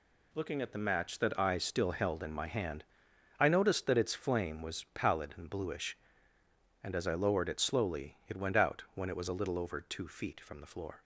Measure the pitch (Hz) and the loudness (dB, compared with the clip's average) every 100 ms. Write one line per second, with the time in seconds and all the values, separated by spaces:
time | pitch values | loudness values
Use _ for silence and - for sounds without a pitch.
0 | _ _ _ 156 156 143 120 107 104 90 | _ _ _ -8 -4 -4 -4 -2 0 0
1 | 90 - 113 - 95 90 - - 95 87 | -2 0 0 4 2 2 0 2 0 2
2 | 95 80 82 76 85 113 87 76 - _ | 0 0 -4 -4 -4 -4 -4 -6 -12 _
3 | _ _ _ - 147 180 202 170 - 120 | _ _ _ 2 4 6 4 2 4 4
4 | 107 - - 120 85 78 80 80 - - | 4 0 0 0 0 -4 -6 -8 -10 0
5 | 117 82 73 - 82 98 92 73 - - | 2 2 -2 -10 -8 -4 -4 -4 -6 -8
6 | _ _ _ _ _ _ _ _ 98 90 | _ _ _ _ _ _ _ _ -4 -2
7 | 87 82 101 101 82 - - 135 101 78 | 0 2 2 2 0 0 0 2 2 -2
8 | 71 - - 95 98 104 90 - - - | -6 -16 -12 -4 2 4 4 2 -12 -6
9 | 92 90 90 90 98 87 87 73 - - | -4 -2 -4 -2 0 0 -2 -6 -8 -8
10 | 90 - 104 - - 73 76 92 80 - | -8 -6 -8 -8 -16 -16 -12 -10 -10 -10